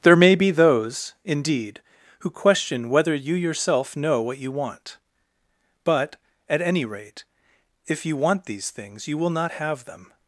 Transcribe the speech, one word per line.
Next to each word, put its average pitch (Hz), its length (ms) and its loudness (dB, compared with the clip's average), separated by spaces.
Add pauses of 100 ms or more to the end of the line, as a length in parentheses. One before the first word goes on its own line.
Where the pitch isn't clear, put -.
There 170 120 10
may 180 200 8
be 196 140 2
those, 139 640 2 (100)
indeed, 143 580 -4 (380)
who 185 100 -6
question 135 600 0
whether 156 240 2
you 143 220 -4
yourself 165 600 -2
know 147 260 0
what 123 180 -6
you 131 120 -8
want; - 460 -10 (880)
but, 151 320 0 (340)
at 151 120 0
any 160 240 0
rate, 104 380 -14 (640)
if 156 180 -4
you 156 120 -2
want 175 280 0
these 101 260 -10
things, 104 360 -16
you 151 100 -6
will 165 120 -2
not 165 220 -4
have 151 340 -8
them. 90 260 -20 (160)